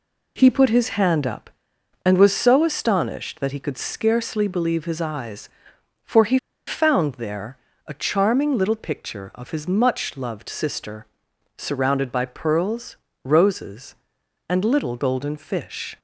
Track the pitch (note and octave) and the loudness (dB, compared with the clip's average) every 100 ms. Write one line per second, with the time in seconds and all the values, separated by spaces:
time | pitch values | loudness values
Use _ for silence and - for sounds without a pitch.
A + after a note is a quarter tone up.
0 | _ _ _ - B3+ B3+ C4 A#3 A3+ - | _ _ _ 4 4 6 4 4 0 0
1 | F#3 D#3+ C3+ A2 - _ _ _ _ _ | 2 2 0 -6 -14 _ _ _ _ _
2 | F#3 F#3 G3+ - A#3+ C4+ D#4+ - - F#3+ | 2 6 6 6 4 4 4 0 0 0
3 | A#2 C#2+ - - C3+ C3+ D3 C3 - - | 0 -4 -10 -6 -4 -4 -6 -6 -8 0
4 | A3 A#3 A3+ G#3+ G#3 F3+ E3 E3 E3 D#3+ | 0 0 -2 -2 -2 0 0 -2 -4 -4
5 | D#3+ D3+ A#2 G#2 - _ - _ _ _ | -4 -4 -8 -10 -16 _ -20 _ _ _
6 | _ A3+ G#3+ B3+ _ _ - - D#4 B3 | _ 4 4 0 _ _ -12 -2 2 2
7 | D3+ A#2+ A2 G#2 G#2+ - _ _ - - | 0 -4 -6 -6 -8 -14 _ _ -16 -8
8 | - G3+ G3+ B3+ D4 B3+ F#3+ A3 - - | -4 0 2 2 0 0 0 -2 -4 -6
9 | - G2+ F#2+ - B2+ D#3 D#3 G3 B3 A#3+ | -8 -10 -12 -12 -8 -6 -2 2 2 0
10 | - C#3 B2+ G#2+ - - D3 - - G#2+ | -8 -6 -8 -8 -10 -6 -4 -4 -10 -12
11 | - _ _ _ _ - - C3 C3+ C#3 | -14 _ _ _ _ -12 -6 -2 0 0
12 | C3 B2 B2 - D#3 D#3 F#3+ A#3 - - | -2 -2 -4 -4 0 0 0 -6 -10 -20
13 | _ _ C3 D#3 G3+ - F#2+ G#2 - - | _ _ 2 4 4 0 -10 -14 -18 -20
14 | _ _ _ _ - F3+ G#3+ C#4 C#3 A#2+ | _ _ _ _ -2 0 2 0 -2 -2
15 | C3+ C3 C#3+ D3+ - F3+ A2 - - - | 0 0 -4 -8 -6 -6 -6 -12 -12 -12